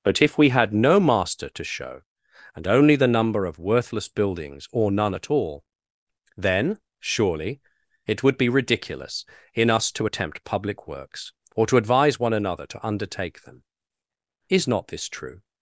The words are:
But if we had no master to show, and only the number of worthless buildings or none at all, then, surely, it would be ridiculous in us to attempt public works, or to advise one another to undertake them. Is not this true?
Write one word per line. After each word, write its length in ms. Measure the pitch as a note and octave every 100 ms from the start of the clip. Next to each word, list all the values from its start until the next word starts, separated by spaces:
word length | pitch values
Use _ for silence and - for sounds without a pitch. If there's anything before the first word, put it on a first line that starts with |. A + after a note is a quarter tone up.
But 180 | G#2 F#2+
if 160 | D3+ -
we 120 | D3
had 240 | B2+ A2
no 260 | G#2+ B2+ G3
master 500 | E3+ A2 F2 - -
to 140 | -
show, 380 | E2 - B1+ C2 _ _ _ _ -
and 120 | - E2+
only 280 | A#2+ D3+
the 120 | C#3+ B2+
number 380 | A#2 A2+ G#2
of 140 | F#2 E2
worthless 480 | F2+ A#2+ - A2 -
buildings 600 | - G2+ F2 C#2+ C#2 -
or 200 | A#2+ G#2+
none 220 | G2 G#2+
at 160 | F#2 -
all, 340 | D3 F2 C#2+ _ _ _ _ _ _ _ -
then, 420 | G2 F#2 C#3+ G#3+ _ _
surely, 600 | - - G2+ D#2 E2+ C#3+ _ _ _ _ -
it 180 | G#2+
would 140 | C3+ C3+
be 120 | B2
ridiculous 760 | C3 A#2 A2+ - C#2 C2+ - - - _
in 160 | - A#2
us 220 | A2+ -
to 140 | -
attempt 400 | A2 - E2+ -
public 440 | - G2+ G2+ G2+ -
works, 440 | C#2 C2+ - - _ _ -
or 100 | A2
to 120 | B2+
advise 420 | G#2+ B2+ D3 B2+
one 140 | A#2+
another 320 | A2 G2+ E2+ D2
to 180 | - A2
undertake 560 | G#2 G2+ - F2+ -
them. 200 | - D2+ _ _ _ _ _ _ _ _ _
Is 180 | F#3 B2
not 200 | G#2+ -
this 200 | E2 -
true? 320 | - B1+ E2 _ _